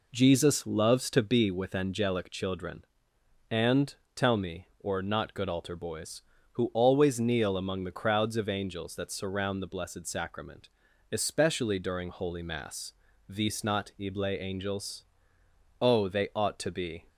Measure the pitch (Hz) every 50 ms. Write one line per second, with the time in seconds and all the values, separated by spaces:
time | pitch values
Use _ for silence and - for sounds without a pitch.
0 | _ _ - 117 131 135 139 120 151 147 135 - - 107 104 107 107 113 127 127
1 | - - - - 110 101 123 120 110 98 90 90 95 92 - 95 92 95 90 101
2 | 104 98 92 90 85 - - - 110 95 92 87 87 85 76 82 - _ _ _
3 | _ _ _ _ _ _ _ _ _ _ 110 113 113 120 131 139 143 139 - _
4 | _ _ _ - 143 127 117 104 95 87 82 90 - _ _ _ - 98 98 95
5 | 95 98 107 110 95 - _ - 98 92 87 85 - - 87 85 87 85 82 78
6 | 80 - - - _ _ _ _ _ _ _ - 120 - _ 110 120 127 135 139
7 | 147 147 123 117 117 120 120 120 110 101 95 92 92 95 95 95 92 90 - -
8 | - 110 104 107 110 117 110 113 104 104 98 98 98 95 90 85 78 85 - -
9 | 90 - - - 107 98 95 101 98 98 98 98 95 87 - 90 87 - - 92
10 | 82 - - - 85 - - - 78 73 - - - - _ _ _ _ _ _
11 | _ _ 110 107 - - - - 147 165 - - 127 110 101 95 90 92 92 90
12 | 90 87 - - 95 87 87 87 85 85 80 73 57 50 - - - - _ _
13 | _ _ _ _ _ - 98 104 107 107 - - - 107 104 104 98 - _ -
14 | 101 98 95 101 98 98 98 76 90 95 95 95 92 101 98 101 - - - -
15 | _ _ _ _ _ _ _ _ _ _ _ _ _ _ _ _ 123 123 123 110
16 | 101 92 92 101 101 - _ 107 107 98 - - - 98 87 95 90 85 80 85
17 | - _ _